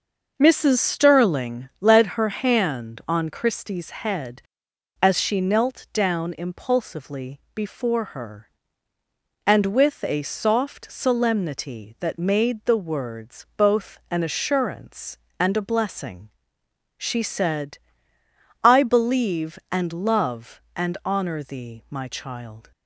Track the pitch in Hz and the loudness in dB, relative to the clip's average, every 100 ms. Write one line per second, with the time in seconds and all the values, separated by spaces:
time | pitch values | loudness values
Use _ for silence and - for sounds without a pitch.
0 | _ _ _ _ 294 320 285 254 - - | _ _ _ _ 6 6 4 2 0 4
1 | 285 277 214 143 120 120 131 _ 208 220 | 6 8 6 2 -2 -8 -10 _ 6 6
2 | 220 - 214 - 262 233 180 127 113 113 | 6 0 -2 0 0 2 2 -2 -8 -10
3 | - 165 160 - 233 - - 180 - - | -2 -2 -2 -2 -2 -2 -8 -8 -8 -8
4 | 220 185 127 127 _ _ _ _ _ _ | -4 -4 -6 -12 _ _ _ _ _ _
5 | 190 185 - 196 185 214 254 - - - | 2 4 -2 0 2 2 0 -4 -8 -2
6 | 190 170 170 - 175 - - 254 - 160 | 0 0 -4 -6 -8 -8 0 0 0 -14
7 | - 139 127 139 _ - 208 - 240 233 | -10 -10 -10 -12 _ -6 -6 -4 -2 -2
8 | 208 139 110 104 - _ _ _ _ _ | -4 -8 -10 -12 -20 _ _ _ _ _
9 | _ _ _ _ - 208 196 220 294 - | _ _ _ _ 4 4 4 4 2 2
10 | - 147 143 - 220 226 277 - - - | -4 -4 -4 -2 0 2 0 -8 -20 -4
11 | 262 240 233 220 170 139 - 117 104 - | -2 0 0 0 -2 -6 -10 -12 -14 -6
12 | 170 - 180 208 240 226 - 226 165 151 | -6 -2 0 2 0 0 0 0 0 -4
13 | 123 113 113 - - - 208 208 - - | -4 -8 -12 -20 -20 2 4 4 -2 -20
14 | _ 175 165 - - 277 226 117 87 - | _ -2 -2 -4 -2 0 0 -6 -16 -16
15 | - - _ _ 185 208 196 226 214 - | -16 -16 _ _ 0 0 -2 -2 -2 -6
16 | 127 90 107 _ _ _ _ _ _ _ | -12 -12 -18 _ _ _ _ _ _ _
17 | - 233 214 - 175 156 143 - _ _ | -6 -4 -4 -2 -2 -2 -6 -12 _ _
18 | _ _ _ _ _ _ - 262 254 240 | _ _ _ _ _ _ 6 6 4 2
19 | 233 262 226 165 160 - _ 185 175 165 | 2 0 0 -2 -6 -10 _ -4 -4 -4
20 | 208 220 143 117 117 - _ - 175 175 | 0 0 0 -4 -14 -20 _ -6 -4 -4
21 | 185 196 180 156 143 135 120 113 _ 139 | -4 -4 -2 -6 -8 -10 -10 -14 _ -8
22 | 127 - 135 120 120 110 - _ | -8 -10 -10 -10 -12 -16 -20 _